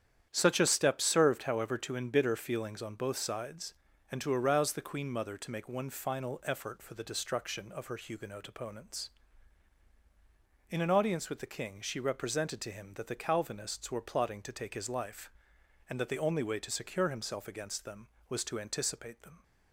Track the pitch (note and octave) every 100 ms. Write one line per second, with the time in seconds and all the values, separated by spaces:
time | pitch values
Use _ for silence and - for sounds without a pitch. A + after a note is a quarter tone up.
0 | _ _ _ - F3+ - D#3+ - D3 -
1 | - E3 D3+ A#2+ - A2+ A2 B2 - B2
2 | B2 C#3 B2+ A2+ - A2+ A2 G#2 A2 G#2+
3 | B2+ C3 - G#2+ B2 E3 - - _ _
4 | _ C3 D3 B2+ C3 D3 D3 - - C#3+
5 | C#3 A#2+ G#2 G2+ - A2 - B2 C3+ -
6 | C#3 C3 B2+ C3+ - C3 G#2+ A#2+ - A#2
7 | A2+ A2 - B2 - - G2 C#3 - A#2+
8 | - G#2+ G#2+ G2+ - - A#2 G#2 F3 -
9 | - _ - - - - _ _ - -
10 | _ - - _ _ _ _ E3 E3+ G3
11 | G#3+ E3 - C#3 - - A2+ G2 - C3+
12 | B2+ B2+ B2 C#3 D#3 A2+ A#2 G2+ G2 G2+
13 | A2 A#2+ - E3 D#3+ G#2 G#2+ - - B2
14 | - C#3 A#2 G#2 G2+ - A2 A2+ A2 B2
15 | G#2 - - - _ - _ _ - B2+
16 | B2 C#3 D#3 E3 A2 G#2+ - - - -
17 | F#3 B2 - G#2 - G#2 G2+ - - G2+
18 | A2+ _ - B2 - A2+ G#2+ - - -
19 | A#2 A#2 - D#3+ _ _ _